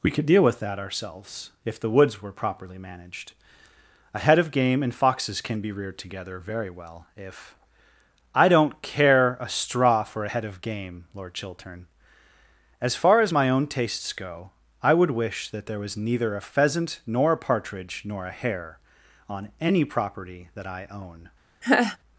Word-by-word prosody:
We - - +3
could 150 0 -2
deal 180 +6 +7
with 120 - +3
that 100 -2 -6
ourselves 100 0 -9
if 110 -1 -7
the 115 - -3
woods 115 -4 +4
were 100 -1 -11
properly 95 -1 -8
managed. 90 -1 -14 0.8
A - - -6
head 155 +3 +6
of 165 -3 0
game 130 -1 +2
and 120 -3 -3
foxes 130 -6 0
can 110 -3 -6
be 105 +1 -6
reared 100 -1 -10
together 95 0 -12
very 110 +2 -7
well, 85 -1 -18
if" 95 -2 -17 0.8
"I - - +8
don't 155 -3 +4
care 130 -3 +4
a 125 - -8
straw 120 -3 +2
for 105 0 -8
a - - -6
head 115 +1 -4
of 95 -4 -11
game, 95 -6 -10
Lord 95 -2 -13
Chiltern. 90 -2 -12 0.9
As 125 0 -1
far 195 +7 +6
as 210 -8 +3
my 140 -4 +3
own 135 +3 +1
tastes 120 -7 -4
go, 90 0 -13 0.3
I - - +5
would 170 -2 +4
wish 115 -2 -4
that 105 -1 -10
there 105 -2 -7
was 105 +1 -8
neither 115 0 -2
a 100 - -9
pheasant 150 - 0
nor 125 +8 +2
a 160 - 0
partridge 95 -3 -4
nor 100 -3 -8
a 95 - -10
hare 90 -10 -6 0.5
on 100 +1 -10
any 165 -2 +2
property 90 -5 -7
that 100 -2 -13
I 95 +1 -11
own. 90 -5 -16
105 Hz, 175 wpm, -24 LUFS, 95-130 Hz, 0.9 s, I